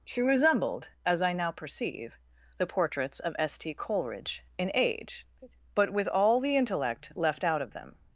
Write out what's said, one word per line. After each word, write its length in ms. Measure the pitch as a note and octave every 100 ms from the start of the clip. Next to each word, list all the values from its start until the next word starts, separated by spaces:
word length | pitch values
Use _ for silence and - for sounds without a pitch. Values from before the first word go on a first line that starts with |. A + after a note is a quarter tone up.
She 180 | - -
resembled, 680 | B3 C4+ D#4 C4 B2 F#2+ - _
as 160 | F3 F3
I 100 | F3+
now 180 | F3+ E3+
perceive, 640 | - D3+ - A3+ - A#2 - _ - - -
the 80 |
portraits 540 | F3+ - D#3+ - C3+ -
of 160 | E3+ D#3
S 220 | D#3 -
T 160 | D#3+
Coleridge 680 | D3+ - G3+ B2+ G#2 - - - -
in 140 | F#3
age, 540 | - F#3+ - - - - - B3+ - -
but 160 | - G3+
with 160 | G3+ F#3+
all 320 | F#3+ G#3 B3
the 180 | C#4 C#4
intellect 540 | A#3+ F3+ B2+ A#2 -
left 280 | - D#3+ D3
out 180 | F3 D#3
of 120 | B2+
them. 240 | - C2 - -